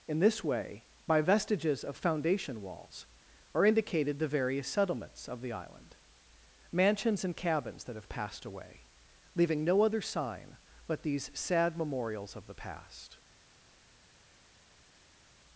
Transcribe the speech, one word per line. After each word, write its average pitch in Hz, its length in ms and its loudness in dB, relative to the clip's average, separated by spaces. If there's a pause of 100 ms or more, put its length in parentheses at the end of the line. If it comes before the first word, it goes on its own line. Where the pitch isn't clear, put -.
In 156 120 0
this 214 240 4
way, 113 420 -2 (200)
by 156 160 6
vestiges 165 600 2
of 143 120 -6
foundation 156 680 0
walls, 87 440 -12 (480)
are 175 120 6
indicated 165 520 4
the 151 100 0
various 135 400 0
settlements 165 600 -2
of 120 140 -8
the 123 100 -6
island 50 440 -10 (760)
mansions 202 520 2
and 180 120 -2
cabins 127 480 -2
that 117 120 -8
have 107 120 -10
passed - 380 -6
away, 95 400 -12 (480)
leaving 160 300 2
no 185 180 4
other 214 200 2
sign 104 560 -6 (280)
but 156 180 -4
these 143 300 -2
sad 170 440 0
memorials 117 580 -4
of 101 100 -12
the 101 80 -14
past. - 640 -14 (2500)